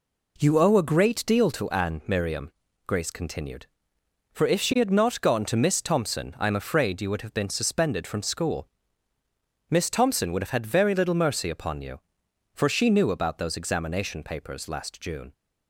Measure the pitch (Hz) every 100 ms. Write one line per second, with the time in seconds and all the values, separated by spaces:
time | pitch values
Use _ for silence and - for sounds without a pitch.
0 | _ _ _ _ 147 151 185 214 156 156
1 | 214 - - 233 202 - 101 95 87 80
2 | - 92 82 76 71 _ _ _ - 95
3 | 82 - 82 - 71 62 - _ _ _
4 | _ _ _ - 143 190 - 247 214 196
5 | 233 - 170 113 104 113 151 - - 151
6 | 107 - 64 - 107 101 - 160 113 92
7 | 101 101 110 - 98 - - - 160 95
8 | - 104 - - 165 73 - _ _ _
9 | _ _ _ _ _ _ _ 170 - -
10 | 262 - 87 90 95 123 110 170 208 190
11 | 180 170 160 - - 160 - - 67 -
12 | _ _ _ _ _ - 143 - 240 208
13 | 147 87 82 - 85 - 85 90 82 90
14 | 101 80 - 78 - 67 - 71 - -
15 | 92 76 64 _ _ _